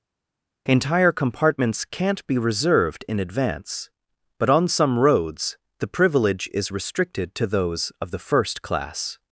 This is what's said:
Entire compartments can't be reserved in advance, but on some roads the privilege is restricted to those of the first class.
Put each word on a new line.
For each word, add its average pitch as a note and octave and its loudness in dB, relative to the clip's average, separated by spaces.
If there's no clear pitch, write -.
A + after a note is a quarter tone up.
Entire D#3+ 4
compartments C3+ 0
can't F#3+ -4
be C3 0
reserved A2+ 0
in G#2 -2
advance, F#2 -4
but A#2 0
on E3 4
some C3+ 2
roads F#2+ 2
the - -4
privilege B2 2
is G2 -2
restricted G2 -4
to A#2 -2
those F2+ -2
of F#2 -8
the F2+ -6
first - -2
class. - -6